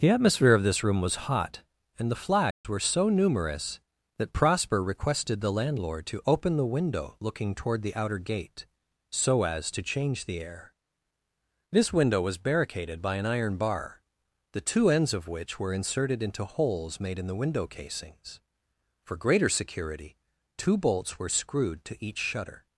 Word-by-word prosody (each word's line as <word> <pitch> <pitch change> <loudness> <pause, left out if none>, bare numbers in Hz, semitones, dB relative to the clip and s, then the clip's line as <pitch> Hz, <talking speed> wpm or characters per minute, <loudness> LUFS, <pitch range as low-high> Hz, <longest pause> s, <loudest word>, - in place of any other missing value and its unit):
The 155 - +8
atmosphere 200 - +7
of 100 - +3
this 100 -3 +2
room 100 -2 +3
was 90 -1 -1
hot - - -1 0.4
and 115 +1 -1
the 120 - -3
flies 200 - +1
were 100 -1 -2
so 180 - +3
numerous 120 - +1 0.4
that - - -3
Prosper 150 - +3
requested 105 +3 -1
the 105 -2 0
landlord 100 - -3
to - - -6
open 160 +2 +3
the 130 -5 0
window 155 +2 -2
looking 110 -1 -4
toward 115 +2 -3
the 105 +1 -5
outer 105 -2 -2
gate, 95 -1 -7 0.5
so 130 -4 +3
as 80 -3 -2
to 100 - -4
change 140 +4 -2
the 90 -2 -6
air. 85 0 -13 1.0
This 220 +1 +5
window 130 - +4
was 90 -1 -3
barricaded 95 - -1
by 95 0 -2
an 100 +2 -2
iron 115 -4 0
bar, 110 +1 -3 0.5
the - - -4
two 225 -3 +4
ends 150 -5 +4
of 95 -5 -5
which 85 0 -8
were 95 -1 -3
inserted 125 +6 -1
into 100 0 -4
holes 85 - -2
made 95 -1 -5
in 90 - -6
the 95 +5 -5
window 140 -2 -1
casings. - - -11 0.6
For - - -8
greater - - +4
security, 75 -1 -3 0.4
two 195 +4 +2
bolts 95 - 0
were - - -2
screwed 105 - 0
to 110 - -11
each 105 -1 -8
shutter. - - -4
110 Hz, 170 wpm, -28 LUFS, 95-140 Hz, 1.0 s, The